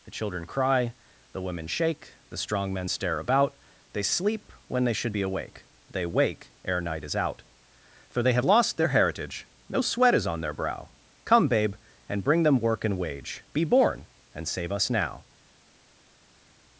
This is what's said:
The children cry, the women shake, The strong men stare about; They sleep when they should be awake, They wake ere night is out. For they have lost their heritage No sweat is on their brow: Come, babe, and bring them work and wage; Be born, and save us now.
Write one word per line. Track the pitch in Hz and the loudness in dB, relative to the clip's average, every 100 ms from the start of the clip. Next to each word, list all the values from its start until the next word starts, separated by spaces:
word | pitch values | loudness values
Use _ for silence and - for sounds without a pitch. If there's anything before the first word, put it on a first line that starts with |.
The | - | -14
children | - 107 90 | -6 -4 -4
cry, | 82 - 131 131 120 - _ - _ | -4 -2 2 2 0 -6 _ -20 _
the | 95 | -6
women | 92 87 80 | -4 -4 -6
shake, | - 165 156 - - _ | -2 -2 -2 -12 -20 _
The | 95 | -10
strong | - 101 98 | -4 -2 -2
men | 95 92 | -4 -4
stare | - 90 80 | -2 -2 -2
about; | 104 135 139 - - - _ | 2 2 2 -2 -20 -20 _
They | 104 | -6
sleep | 104 - 196 220 - - _ | -4 -2 -2 -4 -10 -20 _
when | 123 | 0
they | 123 | 0
should | 110 120 | 0 -2
be | 104 | -2
awake, | 95 92 64 - - _ _ | -2 -2 -6 -14 -20 _ _
They | 95 87 | -4 -2
wake | 104 131 82 - _ - | 0 0 -2 -16 _ -4
ere | 90 | -2
night | 85 80 | -2 -6
is | 76 104 | -4 -2
out. | 87 - - _ _ _ - - - | -2 -4 -18 _ _ _ -20 -20 -6
For | 127 | 0
they | 120 | 2
have | 120 | 4
lost | 131 220 226 - | 4 4 4 0
their | 156 | 2
heritage | 123 90 82 76 - - _ - | 4 4 0 -10 -10 -16 _ -4
No | 233 | -2
sweat | - - 247 | -2 2 4
is | 170 92 | 4 0
on | 82 | -2
their | 80 | -4
brow: | 76 78 50 - - _ _ | -2 -4 -4 -12 -20 _ _
Come, | - 233 151 | 4 4 6
babe, | 113 107 98 - - - | 2 2 -4 -16 -20 -6
and | 104 | -2
bring | 104 170 | 2 4
them | 160 131 | 4 4
work | 113 - | 2 0
and | 110 95 | 0 0
wage; | 85 71 67 - - | -2 -6 -10 -14 -6
Be | 151 | -2
born, | 160 254 208 62 - _ _ | 2 4 4 0 -12 _ _
and | 78 82 | -10 -6
save | - 87 | -6 -4
us | 98 - | -2 0
now. | 113 80 52 - _ _ _ _ _ _ _ _ _ _ _ _ _ _ | 0 -2 -6 -18 _ _ _ _ _ _ _ _ _ _ _ _ _ _